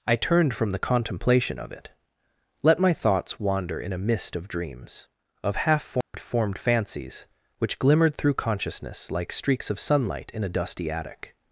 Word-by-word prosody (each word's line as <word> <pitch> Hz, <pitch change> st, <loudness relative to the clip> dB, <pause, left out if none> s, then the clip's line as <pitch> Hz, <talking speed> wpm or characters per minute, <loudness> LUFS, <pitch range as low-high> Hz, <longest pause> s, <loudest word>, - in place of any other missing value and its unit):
I 120 Hz, -, +6 dB
turned 155 Hz, +1 st, +3 dB
from 110 Hz, -3 st, -1 dB
the 95 Hz, -, -3 dB
contemplation 125 Hz, +1 st, +1 dB
of -, -, -10 dB
it; -, -, -14 dB, 0.7 s
let 160 Hz, +3 st, +7 dB
my 185 Hz, 0 st, +5 dB
thoughts 110 Hz, -, 0 dB
wander 95 Hz, -5 st, -2 dB
in 95 Hz, -, -5 dB
a 90 Hz, -, -5 dB
mist 110 Hz, +1 st, -1 dB
of 90 Hz, +2 st, -6 dB
dreams, 85 Hz, -, -8 dB, 0.4 s
of 100 Hz, 0 st, -1 dB
half 155 Hz, -2 st, +3 dB
formed 125 Hz, -, -5 dB
formed 110 Hz, -5 st, -2 dB
fancies 115 Hz, -4 st, -1 dB, 0.3 s
which -, -, -2 dB
glimmered 155 Hz, +3 st, +5 dB
through 145 Hz, -1 st, +2 dB
consciousness 110 Hz, -7 st, -4 dB
like 85 Hz, +1 st, -4 dB
streaks 135 Hz, -2 st, 0 dB
of 105 Hz, -, -3 dB
sunlight 140 Hz, -8 st, +1 dB
in 110 Hz, -, -2 dB
a 95 Hz, -, -3 dB
dusty -, -, -3 dB
attic. -, -, -8 dB
115 Hz, 170 wpm, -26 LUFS, 95-135 Hz, 0.7 s, let